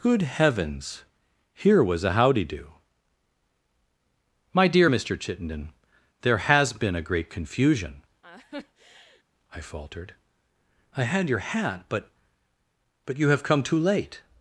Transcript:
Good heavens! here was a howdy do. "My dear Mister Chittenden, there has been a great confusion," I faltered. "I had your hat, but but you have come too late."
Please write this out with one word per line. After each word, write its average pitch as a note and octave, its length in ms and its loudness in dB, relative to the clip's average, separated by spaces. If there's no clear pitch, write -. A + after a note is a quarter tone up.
Good A#3+ 220 2
heavens! G#2 800 -2
here G3 300 4
was F2 200 0
a F#2+ 100 0
howdy A#2 300 4
do. D#2 280 -10
"My F#3 160 4
dear F3 220 6
Mister A#2 300 0
Chittenden, D#2+ 560 -10
there A#2+ 180 2
has C#3+ 340 2
been G#2 220 -2
a E2+ 140 -6
great E2+ 220 -2
confusion," F2+ 720 -2
I - 80 -14
faltered. D#2+ 540 -14
"I C3 80 -2
had F3+ 240 -2
your A2+ 120 0
hat, A2 500 -6
but G#2+ 200 -6
but C3 140 -8
you D3 100 2
have C#3+ 140 2
come D3 200 2
too D#3+ 160 -2
late." F3 440 -2